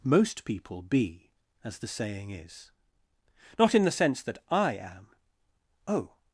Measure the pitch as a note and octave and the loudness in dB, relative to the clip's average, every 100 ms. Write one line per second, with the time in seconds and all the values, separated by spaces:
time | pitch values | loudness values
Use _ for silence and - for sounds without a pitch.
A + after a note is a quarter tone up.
0 | C3 D#3+ A3 - - G2 - F2+ F2+ C#3 | 6 4 4 -2 -8 -8 -8 -12 0 2
1 | G2+ E2+ _ _ _ _ A2+ - A2 - | 2 -4 _ _ _ _ -14 -12 -12 -6
2 | G#2+ G2+ G2+ F#2+ E2 - - _ _ _ | -6 -6 -10 -12 -14 -20 -20 _ _ _
3 | _ _ _ _ - - A3+ A3 F#3 - | _ _ _ _ -14 2 4 6 4 2
4 | D#3+ B2+ - - _ F#3 F#3+ G2 F#2 F#2 | 0 0 -8 -12 _ 0 0 -4 -12 -16
5 | G2+ _ _ _ _ _ _ _ - G3 | -20 _ _ _ _ _ _ _ -4 -4
6 | F#2 _ _ | -4 _ _